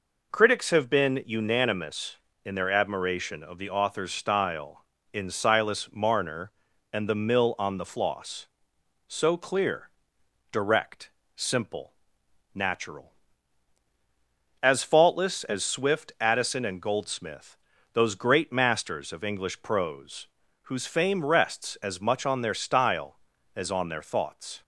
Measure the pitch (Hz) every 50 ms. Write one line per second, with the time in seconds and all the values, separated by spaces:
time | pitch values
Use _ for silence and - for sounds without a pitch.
0 | _ _ _ _ _ _ - - 214 233 247 - - - 175 160 139 120 147 139
1 | 139 135 131 131 - 117 110 113 110 107 117 123 127 120 101 90 82 73 - -
2 | - - - _ _ _ _ _ _ 104 98 95 92 92 98 101 101 98 101 95
3 | 90 92 90 90 - - 85 76 76 78 87 87 98 98 92 101 101 98 - 107
4 | 95 85 - - - 113 104 101 98 90 82 78 73 73 80 - _ _ _ _
5 | _ _ - 107 98 90 90 - - 113 110 110 110 107 101 - - - - -
6 | 104 110 113 104 90 80 78 82 92 104 _ _ _ _ _ _ _ _ - 107
7 | 107 101 107 107 107 110 120 123 120 120 117 - 101 98 98 92 87 - - 123
8 | 104 82 71 69 - - - - - _ _ _ _ _ _ _ _ _ _ _
9 | _ _ - - - 156 175 170 - - 185 190 190 127 76 - - - _ _
10 | _ _ _ _ _ _ _ _ _ _ - 113 101 101 110 98 - _ - _
11 | - _ _ _ _ _ _ - - - - 123 107 - - 76 65 - _ _
12 | _ _ _ _ _ _ _ _ _ _ _ 98 98 95 90 - - 92 76 71
13 | - _ _ _ _ _ _ _ _ _ _ _ _ _ _ _ _ _ _ _
14 | _ _ _ _ _ _ _ _ _ _ _ _ - 131 135 123 - - - 156
15 | 165 175 - 165 185 190 - - - - 107 95 - - - - 127 139 131 123
16 | - - - _ 113 110 113 123 120 - - 131 123 104 92 87 85 107 104 104
17 | 104 - - - 90 80 73 - - - - _ _ _ _ _ _ _ _ 117
18 | 117 110 98 92 - 120 135 160 165 - - 131 127 123 113 - - - 85 73
19 | 71 - - 80 107 104 104 95 95 90 - - - - 110 101 90 80 71 69
20 | 69 76 - - - _ _ _ _ _ _ _ _ - 131 127 - - - 165
21 | 170 190 202 190 147 139 165 160 101 - - - - - - - - 101 90 87
22 | 98 113 127 - - 139 135 127 120 110 95 - - - - 131 127 113 95 80
23 | 71 67 - _ - _ _ _ _ _ _ 104 92 87 98 92 90 85 80 76
24 | - - - 110 82 73 - _ - - - - _